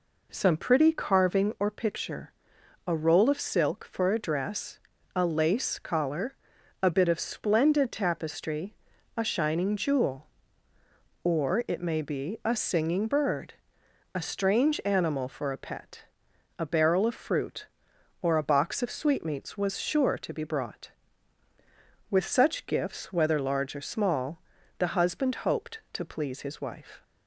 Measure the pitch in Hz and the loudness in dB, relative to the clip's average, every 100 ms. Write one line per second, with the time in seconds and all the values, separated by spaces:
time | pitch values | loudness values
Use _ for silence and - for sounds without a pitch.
0 | _ _ _ - 190 160 - 247 311 320 | _ _ _ 0 2 2 2 6 6 2
1 | - 185 185 196 202 - 208 - 214 - | 2 4 4 2 0 0 -4 0 -4 -4
2 | - 143 147 _ _ _ - _ - 160 | -8 -8 -10 _ _ _ -20 _ -4 0
3 | 160 170 240 285 - 180 143 - - - | 6 6 6 2 0 0 0 -2 -10 -2
4 | 185 220 190 147 135 208 - - _ _ | 0 0 -2 -2 -2 -6 -10 -16 _ _
5 | _ 185 180 156 160 233 - - - 160 | _ -2 0 2 2 2 -2 -8 -4 -2
6 | 139 147 247 _ _ _ _ _ 185 165 | -2 -4 -6 _ _ _ _ _ 2 4
7 | 175 165 - - 214 214 294 294 269 - | 2 2 -4 -6 0 4 4 4 0 0
8 | 190 170 156 - - 151 202 _ _ _ | -2 -2 -6 -6 -6 -6 -6 _ _ _
9 | _ - 220 - 151 160 190 208 - 277 | _ -4 -2 0 0 0 0 0 0 2
10 | 160 135 - _ _ _ _ _ _ _ | 2 -2 -16 _ _ _ _ _ _ _
11 | _ _ 175 160 139 202 233 185 175 156 | _ _ 0 2 2 0 0 -2 0 -2
12 | 151 139 139 226 220 233 - 170 160 180 | -2 -4 -4 -4 -2 -2 0 0 0 0
13 | 220 285 277 143 139 - _ _ _ _ | 0 0 0 -2 -8 -20 _ _ _ _
14 | _ 175 - - 196 214 294 294 202 196 | _ -8 -8 -2 2 4 2 0 0 2
15 | 170 143 127 - 143 131 - - - - | 2 -2 -4 -4 -4 -4 -8 -10 -10 -20
16 | - _ _ _ _ - 160 165 156 175 | -20 _ _ _ _ -8 -2 4 4 4
17 | 226 - - 170 123 - - _ _ _ | 0 -2 -2 -2 -2 -8 -16 _ _ _
18 | _ _ 170 160 147 139 165 - 240 - | _ _ 0 0 4 2 2 -2 -6 -2
19 | 294 277 - 143 - - 202 - - 302 | 0 0 -2 -6 -8 -4 -4 -4 -2 0
20 | 233 123 - 156 151 147 127 - - _ | 2 0 -6 -8 -2 -2 -4 -10 -20 _
21 | _ _ _ _ _ _ _ _ _ _ | _ _ _ _ _ _ _ _ _ _
22 | _ 190 - - 302 - - 147 143 - | _ 0 2 2 2 2 -2 -2 -2 -8
23 | - 175 156 151 139 139 135 143 - - | -6 0 2 2 0 -2 -2 -6 -8 0
24 | 202 143 127 170 _ _ _ _ 175 196 | 0 0 -2 -8 _ _ _ _ -2 2
25 | 175 - 262 247 196 139 - - _ - | 0 0 -4 -2 -2 -2 -4 -18 _ -10
26 | 170 - 143 127 139 - 131 165 - - | -8 -6 -6 -6 -8 -6 -8 -10 -18 -20
27 | _ _ | _ _